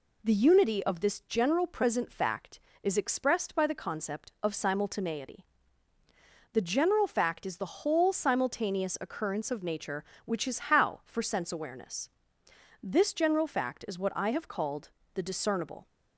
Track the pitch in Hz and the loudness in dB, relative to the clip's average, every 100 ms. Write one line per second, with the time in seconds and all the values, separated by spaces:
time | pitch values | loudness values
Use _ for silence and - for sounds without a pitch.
0 | _ _ 220 208 262 370 247 208 - 170 | _ _ 0 6 8 8 6 2 -2 0
1 | 202 - _ - 254 339 349 - 247 233 | -2 -2 _ 0 2 2 0 0 0 0
2 | - - 123 107 - - _ _ 196 190 | -4 -2 -2 -2 -10 -20 _ _ -2 -2
3 | - - 277 349 - - 302 302 - 160 | -2 -2 0 0 0 -2 0 -2 -6 -6
4 | - 151 - _ 208 208 196 196 208 - | -6 -8 -12 _ -4 0 0 0 -2 -4
5 | 185 151 135 - _ _ _ _ _ _ | -4 -6 -10 -16 _ _ _ _ _ _
6 | _ _ - - _ 220 170 214 339 427 | _ _ -20 -20 _ -2 0 2 4 4
7 | 415 - 165 165 190 - 180 - 294 320 | 2 2 0 -2 -10 -8 -10 -4 0 4
8 | 370 370 269 254 254 - 214 196 185 - | 4 2 0 2 0 -2 -2 -2 -2 -6
9 | 185 - 208 202 - 233 175 160 - 147 | -10 -6 -4 -4 -4 -6 -4 -6 -6 -8
10 | - - - - 262 240 - 302 127 - | -10 -20 -4 -2 -2 -6 2 2 2 -2
11 | _ - 220 202 175 165 151 127 - - | _ -6 -4 -4 -4 -8 -8 -10 -12 -12
12 | - _ _ _ _ - - - 196 277 | -12 _ _ _ _ -20 -20 -12 0 2
13 | 403 - 311 311 320 - 127 - - 175 | 2 2 2 2 0 -2 -4 -6 -12 -4
14 | 196 - 202 277 - - 151 147 - _ | -4 0 0 -2 -4 -4 -2 -2 -10 _
15 | _ - 170 185 214 190 160 - - _ | _ -6 -4 -2 0 0 -2 -10 -16 _
16 | _ | _